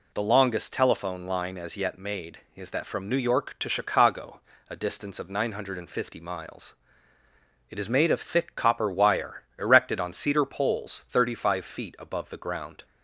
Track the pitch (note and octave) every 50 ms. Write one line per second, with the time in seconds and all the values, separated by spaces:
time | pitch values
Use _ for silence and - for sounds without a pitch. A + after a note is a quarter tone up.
0 | _ _ _ G#2 G#2 G#2 A#2 C3+ C3 B2 A2 G#2+ - - - - C3 C3 A2+ -
1 | - F#2+ F#2 F2+ F2+ F#2 F#2 F2+ F2+ F#2 F#2+ F2+ E2+ E2+ - F#2+ F#2+ F#2 - F#2+
2 | F#2+ G2+ G#2 F#2+ E2 E2 D#2 - _ _ _ G2 F#2+ - - - - - - G2+
3 | F#2+ G2+ B2 C3+ B2 A#2+ A#2+ C#3 - - - _ - C3+ - - - - - C3+
4 | A#2+ A#2 F2+ F2+ - - - - _ _ - _ _ _ F2+ - G#2+ G2+ - -
5 | - G2+ G2 - F#2 F2 G2 G2+ A2+ A#2 G2+ G#2 G2+ F#2+ F#2+ F2+ F2 - - A#2
6 | G2+ - - E2 E2 F2 F2+ E2 D#2+ - - - - - - _ _ _ _ _
7 | _ _ _ _ _ _ _ _ _ _ _ _ _ _ - G2 G2+ G2 A#2+ C#3
8 | D#3+ E3+ C#3 - - - - E3+ - - _ - - A#2 A#2 - A2 G2+ F#2 F2+
9 | G2+ G#2 G2 E2+ C#2+ - - - _ _ _ - G2 A2 B2+ B2+ - - A2 F#2+
10 | F2+ F2 - - - D3 C#3+ D3+ C#3+ - - - C#3 B2+ F#2+ D#2 - - - -
11 | - _ - B2 A#2+ A#2+ A#2 - - G#2 G2 F#2+ F2+ - - - A#2+ F2+ - -
12 | F2 E2+ - F2 E2 - F2+ E2+ - F2 F2 E2 D2+ D#2 E2+ - - _ _ _